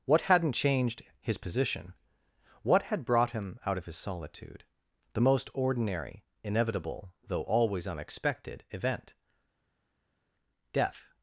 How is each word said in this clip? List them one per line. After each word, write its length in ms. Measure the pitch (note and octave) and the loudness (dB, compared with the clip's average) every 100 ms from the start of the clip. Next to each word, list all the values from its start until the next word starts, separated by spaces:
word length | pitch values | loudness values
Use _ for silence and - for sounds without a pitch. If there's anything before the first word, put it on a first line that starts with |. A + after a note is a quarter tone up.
What 160 | - D#3 | 4 2
hadn't 320 | - F3+ E3 | 6 4 4
changed 500 | - C#3 C3+ B2 - - _ | 2 2 2 0 -2 -16 _
his 180 | - G#2+ | -4 -2
position? 560 | - A2 C#3 - F#2 - _ _ _ _ _ - | -2 -2 -2 -2 -10 -18 _ _ _ _ _ -6
What 200 | A2 F#3 | 4 4
had 220 | - G3+ | 4 -4
brought 260 | B2 A#2+ A#2+ | 2 4 4
him 280 | A2+ G2 F#2+ | 0 -6 -4
out 120 | G#2 F#2 | -2 -2
of 80 | |
his 120 | E2+ - | -2 -6
solitude? 640 | - F2+ D#2 - - - - _ _ _ _ | -6 -6 -8 -10 -14 -16 -18 _ _ _ _
The 80 | - | 2
most 280 | B2+ C3+ - | 4 4 0
ordinary, 720 | C3+ C3 B2+ A2 F2 B1 - _ _ | -2 -2 0 -2 -2 -6 -12 _ _
inevitable, 720 | G#2+ G#2+ A2+ G2+ D#2+ A#1 F#2 _ - | -2 0 2 0 -4 -8 -12 _ -4
though 160 | F2 | -4
always 440 | - A2+ A2+ G2 F#2 | 0 2 2 0 -4
unexpected 760 | D#2+ D2+ - D3 - - - _ | -6 -8 -4 -4 -4 -10 -14 _
event, 420 | F#2+ B2 A#2+ - _ _ _ _ _ _ _ _ _ _ _ _ _ _ _ _ | -4 -2 -4 -10 _ _ _ _ _ _ _ _ _ _ _ _ _ _ _ _
death? 360 | - B2+ - - _ | 0 0 -2 -20 _